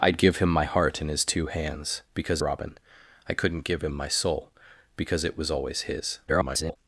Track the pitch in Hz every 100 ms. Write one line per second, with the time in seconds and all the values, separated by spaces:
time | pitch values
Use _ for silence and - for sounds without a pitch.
0 | 92 85 92 87 90 82 76 90 78 -
1 | 76 73 - 87 78 85 78 69 76 -
2 | _ - - 82 76 71 73 - _ -
3 | - - - - 95 82 - 85 78 71
4 | 69 - 90 78 - _ - - _ -
5 | 80 85 82 - 76 71 67 - - 65
6 | - - - 73 - 67 82 -